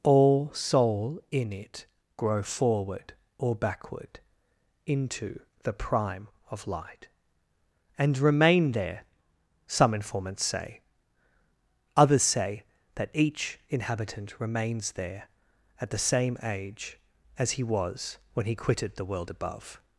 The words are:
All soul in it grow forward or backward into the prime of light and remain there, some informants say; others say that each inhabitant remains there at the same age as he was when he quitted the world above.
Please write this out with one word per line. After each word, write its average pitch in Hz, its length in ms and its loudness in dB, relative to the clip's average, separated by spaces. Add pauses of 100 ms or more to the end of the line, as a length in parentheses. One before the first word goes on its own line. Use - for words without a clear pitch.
All 139 500 6
soul 120 640 0 (100)
in 120 240 -4
it - 320 -14 (320)
grow 107 240 0
forward 101 720 -2 (240)
or 120 180 -2
backward - 640 -6 (640)
into 135 540 -4 (240)
the 110 100 -2
prime 104 540 -2 (220)
of - 180 -10
light - 400 -10 (880)
and 143 200 2
remain 151 540 6
there, 90 340 -4 (600)
some 120 260 4
informants 98 500 -6
say; - 380 -6 (1120)
others 143 280 8
say 104 400 0 (320)
that - 180 -4
each - 460 -2 (100)
inhabitant 107 720 -6
remains 113 540 -4
there 95 360 -10 (500)
at 104 120 -6
the 107 60 -4
same 127 440 0
age 98 580 -8 (380)
as 123 140 0
he 131 120 -4
was 101 540 -4 (160)
when 107 120 -2
he 113 100 -2
quitted - 400 -2
the 98 100 -6
world 92 260 -6
above. - 520 -10 (160)